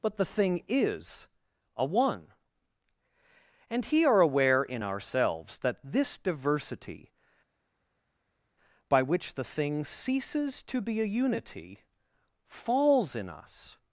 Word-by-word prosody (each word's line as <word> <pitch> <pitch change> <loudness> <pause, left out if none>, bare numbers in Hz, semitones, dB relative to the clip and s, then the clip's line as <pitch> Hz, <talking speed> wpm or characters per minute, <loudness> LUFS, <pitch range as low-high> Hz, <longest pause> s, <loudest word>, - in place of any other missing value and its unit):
But 215 -1 -2
the 195 - +2
thing 185 -3 0
is 260 +5 -1 0.5
a" - - +1 0.2
one"; - - -2 1.4
and 240 0 -2
he 310 +5 +4
are 255 -10 +6
aware 135 -5 +5
in 125 -5 -6
ourselves 100 -3 -2
that 125 -2 -2
this 275 - -1
diversity, 150 -5 -4 1.8
by 135 -1 +6
which 170 +6 -2
the 130 - -4
thing 150 +3 -3
ceases 270 - -3
to 255 -2 -3
be 225 -1 -3
a 220 - +1
unity, 235 +3 -3 0.6
falls 255 - +2
in 100 -6 -6
us. 75 - -11
180 Hz, 115 wpm, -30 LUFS, -, 1.8 s, are